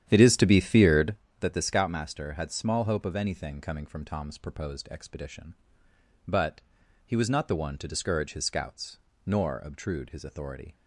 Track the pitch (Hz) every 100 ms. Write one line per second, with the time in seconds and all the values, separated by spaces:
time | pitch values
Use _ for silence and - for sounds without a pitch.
0 | _ 104 123 - 95 95 - 113 95 76
1 | 78 101 _ _ 90 87 - 98 95 82
2 | 76 - 76 76 80 - 110 113 110 104
3 | 98 92 104 90 78 71 78 78 76 80
4 | 73 80 73 - - - 76 69 - -
5 | - - - - 80 - _ _ _ _
6 | _ _ - 92 78 - _ _ _ _
7 | _ 117 117 143 - 87 76 69 76 78
8 | - 82 76 - - 78 67 - - -
9 | _ _ - 104 82 64 76 71 - 80
10 | 62 71 69 - 71 65 82 _